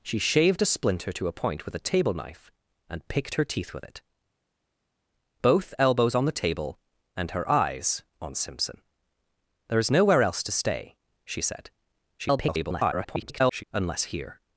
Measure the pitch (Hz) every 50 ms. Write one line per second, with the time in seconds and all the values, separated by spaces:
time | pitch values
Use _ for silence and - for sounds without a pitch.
0 | _ - - 107 - - - 156 160 180 190 - 208 - - - - 110 92 87
1 | - 101 90 - 95 85 - - - 117 78 76 - - - - _ - - 185
2 | 180 123 90 80 60 67 - - _ - _ _ _ _ _ _ _ _ 85 82
3 | - _ - 143 - - - - 151 - - - 87 - - 69 - - - -
4 | _ _ _ _ _ _ _ _ _ _ _ _ _ _ _ _ _ _ _ _
5 | _ _ _ _ _ _ _ _ - 123 131 196 - - - - 135 131 123 123
6 | 120 120 123 123 135 151 - - - 85 80 78 78 67 - _ _ _ _ _
7 | _ _ _ 95 87 82 - 92 - - 143 139 95 69 67 65 73 - - -
8 | _ _ _ _ - 71 65 - - - 69 - - - - - _ _ _ _
9 | _ _ _ _ _ _ _ _ _ _ _ _ _ - 113 113 110 - 127 165
10 | 208 202 180 139 113 92 85 - - - - - - 110 78 58 - - _ _
11 | _ _ _ _ _ - - - - - - - - - _ _ _ _ _ _
12 | _ _ _ _ - - - - - - 82 80 78 - 90 82 - - - 87
13 | 90 - - - - - - - 131 127 - - - _ - 104 95 87 78 -
14 | - - - 82 67 55 - _ _ _ _